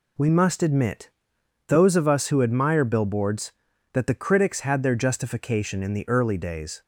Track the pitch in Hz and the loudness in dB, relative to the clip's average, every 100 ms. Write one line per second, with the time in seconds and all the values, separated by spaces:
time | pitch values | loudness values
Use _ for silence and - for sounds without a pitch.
0 | _ - 147 165 180 - 165 139 117 - | _ -2 2 4 4 2 0 2 0 -4
1 | - _ _ _ _ _ - 147 190 175 | -16 _ _ _ _ _ 0 4 4 4
2 | 151 143 - 143 120 123 143 160 127 113 | 2 0 0 0 2 2 2 2 2 0
3 | 101 104 101 107 - _ _ _ _ 127 | 0 -2 -2 -4 -8 _ _ _ _ -4
4 | 127 123 - 196 190 - 139 139 131 117 | -2 -4 0 2 0 -2 -4 -2 0 0
5 | 131 - 123 117 - 110 104 95 98 104 | -2 -2 -6 -8 -4 -4 -2 -4 -4 -4
6 | - 123 117 95 87 82 80 - | -2 0 0 -2 -6 -8 -10 -14